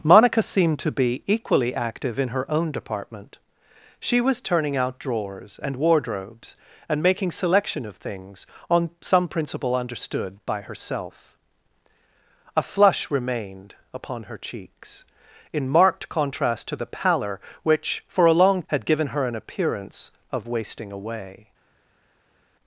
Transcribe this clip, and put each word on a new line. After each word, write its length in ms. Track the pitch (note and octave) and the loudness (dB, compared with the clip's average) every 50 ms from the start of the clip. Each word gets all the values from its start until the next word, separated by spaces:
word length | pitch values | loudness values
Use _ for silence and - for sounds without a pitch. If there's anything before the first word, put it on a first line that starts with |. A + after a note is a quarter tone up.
| - | 8
Monica 380 | D3+ E3+ G#3 A#3+ A#3 - - | 10 10 10 10 8 2 0
seemed 380 | - - - G3+ F3 E3 D#3 C#3+ | 0 2 2 2 2 2 0 0
to 120 | - D#3+ | -2 -4
be 300 | A#2 - B2+ A#2+ B2 - _ | 0 0 0 0 0 -4 _
equally 480 | - G#3 A3+ _ - F3 C#3+ A#2+ A#2+ - | -2 -2 -2 _ 2 2 2 2 2 0
active 420 | C3+ A#2+ A#2 - - - B2+ A2 | -2 -2 -4 -4 -4 -4 -4 -2
in 120 | B2 C3+ A#2+ | -2 -2 -2
her 200 | A#2 C3 B2+ - | -2 -4 -2 0
own 220 | D#3 D#3 E3+ D#3+ | 0 0 0 -2
department; 680 | - B2+ - - A2 G2+ - _ A#2 G#2 G#2 - - _ _ _ _ _ _ _ _ - - - _ _ | -4 -6 -6 -4 -6 -6 -6 _ -12 -14 -14 -16 -20 _ _ _ _ _ _ _ _ -20 -20 -20 _ _
she 200 | - - A#3+ B3 | -4 0 0 2
was 220 | A#3+ C4 B3+ - | 2 2 0 0
turning 340 | - - F3+ E3 D3+ D3 C#3 | -2 0 0 0 0 0 0
out 220 | C3+ B2+ B2+ B2+ | 0 0 -2 -4
drawers 640 | _ - C#3 A#2+ A2 G#2 G2 G2 F#2+ G#2+ G2+ - - | _ -4 -2 -2 -2 -2 -4 -8 -12 -12 -14 -12 -8
and 140 | - B2+ C#3 | -6 -6 -4
wardrobes, 800 | B2 D3 E3 E3 D#3 A#2+ B2 G#2+ G2 F#2+ G#2 A2 A#2 - - - _ _ - - - - - | 0 2 4 4 4 2 0 -4 -4 -6 -8 -12 -14 -14 -14 -14 _ _ -20 -20 -20 -4 -4
and 140 | D3+ D3 D#3+ | -2 2 2
making 280 | F3+ F#3 - G3 F3+ | 2 2 2 -2 -4
selection 540 | - - - E3+ F3 G3+ G3 - - D#3 A#2 | -2 -2 0 2 2 2 2 0 -6 -6 -6
of 100 | G#2+ F#2+ | -8 -10
things, 520 | - - B2 G2+ F#2+ F#2 F#2+ G2 - - _ - - - | -10 -8 -8 -8 -8 -10 -14 -14 -16 -16 _ -18 -20 -2
on 220 | _ E3+ F3 E3+ E3 _ _ | _ 2 2 2 0 _ _
some 280 | - - F#3+ F3+ F3+ | 0 2 4 4 4
principle 480 | - - E3+ D3+ C#3 - A#2+ C#3+ B2+ B2 | 2 -2 -4 -4 -4 -4 -4 -2 0 0
understood 640 | B2+ B2 A#2 - - - - - B2+ G#2 F#2+ F#2+ G2+ _ | 0 -2 -4 -6 -8 -8 -6 -4 -4 -4 -4 -8 -8 _
by 180 | - A2 G#2 | -4 -4 -4
herself. 760 | G#2 - G#2+ - - - C3+ A2 F#2 F2 - - - - _ _ _ _ _ _ _ _ _ _ _ _ _ _ _ _ _ _ _ _ _ _ _ - _ | -6 -10 -10 -8 -6 -4 -4 -4 -6 -8 -12 -18 -20 -20 _ _ _ _ _ _ _ _ _ _ _ _ _ _ _ _ _ _ _ _ _ _ _ -4 _
A 60 | D#3 - | -4 -4
flush 480 | - - G3 G3+ G3 E3 - - - | -2 4 6 6 6 6 2 -4 -2
remained 640 | D3 C3 B2 B2+ B2 A#2 G#2 F#2+ G2 F#2+ F#2+ G#2 - _ _ _ - | -2 -2 0 -2 -4 -4 -6 -8 -12 -16 -18 -20 -20 _ _ _ -12
upon 300 | - - - B2+ A#2 A2+ | -12 -8 -8 -8 -8 -8
her 160 | A#2 A#2 G2+ | -10 -12 -12
cheeks, 680 | - - - A2 F#2 - _ _ - - - - - _ _ _ _ - - - - _ - | -10 -10 -10 -10 -12 -14 _ _ -14 -14 -14 -14 -16 _ _ _ _ -20 -20 -20 -18 _ -4
in 160 | D3+ C3+ C3 | -4 -2 2
marked 400 | C#3+ E3 F#3 F#3+ - _ - _ | 6 6 6 6 4 _ -12 _
contrast 580 | - E3+ D3 C#3 - - D3 B2 A#2 - - - | -2 -2 -2 -2 -2 0 0 0 0 -2 -4 -8
to 60 | - | -6
the 120 | G#2+ A#2 | -6 -6
pallor 520 | - - - - F#3 F3 C#3+ A2 G2+ G2 - - - - - | -8 -8 -2 0 2 2 2 0 -4 -6 -8 -10 -20 -20 -4
which 420 | _ D#3+ D#3 D3+ - - - - _ | _ 2 2 2 2 -6 -6 -6 _
for 180 | _ - - F3 | _ 2 6 6
a 80 | E3 D#3+ | 6 8
long 300 | E3 F#3 G3 G3 F#3 - - | 8 6 6 4 0 -2 -2
had 180 | D#3 C3+ A2+ | -2 -2 2
given 220 | - D#3 D3 D#3 B2 | 2 2 2 2 -2
her 180 | G#2+ D3 C3 | 0 -2 -2
an 80 | B2 A#2 | -2 -2
appearance 800 | A2+ _ - - - F3+ D#3 A#2+ G2+ G2 G2+ - - - - _ _ _ _ | -6 _ -8 -4 -2 0 0 0 -2 -6 -8 -8 -10 -10 -10 _ _ _ _
of 140 | - A#2+ G#2 | -6 -6 -4
wasting 460 | A#2 A#2+ A#2 A2 - - - A#2 G2+ | -2 -4 -4 -4 -4 -8 -8 -8 -8
away. 560 | G2+ G2+ G2 A2 A#2 A2 F#2+ F#2+ F#2+ G2+ G#2+ _ _ _ _ _ _ _ _ _ _ _ _ _ _ _ _ _ _ _ _ _ _ _ _ | -8 -8 -6 -6 -6 -6 -8 -10 -14 -18 -20 _ _ _ _ _ _ _ _ _ _ _ _ _ _ _ _ _ _ _ _ _ _ _ _